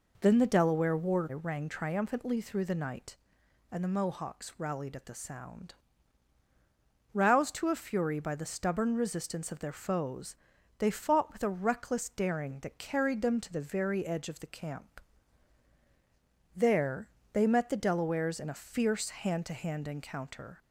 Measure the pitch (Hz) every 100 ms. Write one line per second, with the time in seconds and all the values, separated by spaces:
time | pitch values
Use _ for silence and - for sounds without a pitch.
0 | _ _ 202 233 247 185 165 160 165 160
1 | 180 185 165 170 165 147 151 - 156 180
2 | 214 240 254 240 - 196 185 175 139 127
3 | - - _ _ _ _ _ 170 185 196
4 | 190 - 147 - - - 156 139 139 135
5 | - 120 - 131 127 117 180 - _ _
6 | _ _ _ _ _ _ _ _ _ _
7 | _ 202 196 247 302 - 330 330 - 202
8 | 160 151 151 147 160 - 185 175 226 233
9 | 233 170 - 170 - 160 147 - - 185
10 | 139 127 - - _ _ _ _ 214 -
11 | - 311 - - 208 180 208 240 - 240
12 | - - 185 160 143 135 - _ - 277
13 | 269 240 240 233 - 175 147 190 190 196
14 | 165 165 156 151 - - 165 135 - -
15 | _ _ _ _ _ _ _ _ _ _
16 | _ _ _ _ _ 180 233 190 139 135
17 | 220 _ _ 208 220 240 240 226 202 175
18 | 165 165 160 165 151 139 - - 220 214
19 | - - 196 170 170 160 170 151 147 147
20 | - 143 131 - 113 175 _